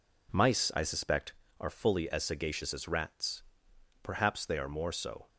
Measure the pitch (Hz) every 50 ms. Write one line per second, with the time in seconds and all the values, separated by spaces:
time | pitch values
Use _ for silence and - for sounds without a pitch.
0 | _ _ _ _ _ - - 90 110 131 113 - - - - - 80 - - -
1 | - - 76 73 - - - - _ _ _ _ - - - - - 113 98 90
2 | 80 71 - 78 - - 82 73 80 78 76 - 73 - - 71 - - 82 82
3 | 78 - _ _ - - - - - - _ _ _ - - - - _ _ _
4 | _ - 95 - 110 107 - - - - 82 76 67 69 73 76 82 87 82 -
5 | - 60 55 - - _ _